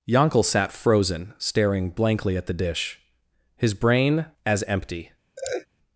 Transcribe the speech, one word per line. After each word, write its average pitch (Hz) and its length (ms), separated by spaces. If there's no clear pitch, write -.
Yankel 127 340
sat 98 280
frozen, 98 680
staring 98 520
blankly 107 460
at 90 120
the 95 60
dish, 85 480
his 113 180
brain 131 540
as 107 180
empty. 90 480